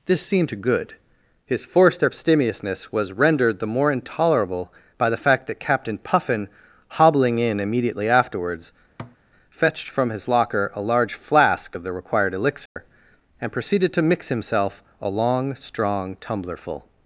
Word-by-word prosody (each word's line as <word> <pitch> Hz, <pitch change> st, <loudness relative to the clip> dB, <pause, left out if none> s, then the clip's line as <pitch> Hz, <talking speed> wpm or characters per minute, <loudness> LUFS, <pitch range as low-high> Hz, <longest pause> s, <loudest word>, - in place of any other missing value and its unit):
This 185 Hz, -3 st, +2 dB
seemed 180 Hz, -6 st, +1 dB
to 110 Hz, -, -7 dB
good. 100 Hz, -, -1 dB, 0.5 s
His -, -, -3 dB
forced 175 Hz, 0 st, +5 dB
abstemiousness 115 Hz, -, 0 dB
was 105 Hz, -3 st, -2 dB
rendered 125 Hz, -, +3 dB
the 110 Hz, -, -4 dB
more 135 Hz, +7 st, +1 dB
intolerable 110 Hz, -, -1 dB, 0.3 s
by -, -, +2 dB
the -, -, -1 dB
fact -, -, +2 dB
that -, -, -8 dB
Captain -, -, -1 dB
Puffin, 105 Hz, -2 st, -1 dB, 0.4 s
hobbling 135 Hz, -7 st, +5 dB
in 115 Hz, -3 st, 0 dB
immediately 110 Hz, +1 st, -2 dB
afterwards, 90 Hz, -9 st, +1 dB, 0.8 s
fetched 160 Hz, -1 st, -1 dB
from 130 Hz, -3 st, -1 dB
his 105 Hz, +2 st, -8 dB
locker 115 Hz, -4 st, +1 dB
a 105 Hz, -, -6 dB
large 120 Hz, 0 st, +1 dB
flask -, -, +3 dB
of 85 Hz, -, -10 dB
the 95 Hz, -, -5 dB
required 90 Hz, +1 st, -1 dB
elixir, 95 Hz, -, -4 dB, 0.6 s
and -, -, -6 dB
proceeded 190 Hz, -4 st, 0 dB
to 170 Hz, -, +1 dB
mix 165 Hz, -1 st, +1 dB
himself 100 Hz, -5 st, -2 dB, 0.2 s
a 100 Hz, -, -4 dB
long, 125 Hz, +6 st, -1 dB
strong 100 Hz, -6 st, -4 dB
tumblerful. 100 Hz, -6 st, -8 dB
115 Hz, 150 wpm, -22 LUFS, 100-145 Hz, 0.8 s, forced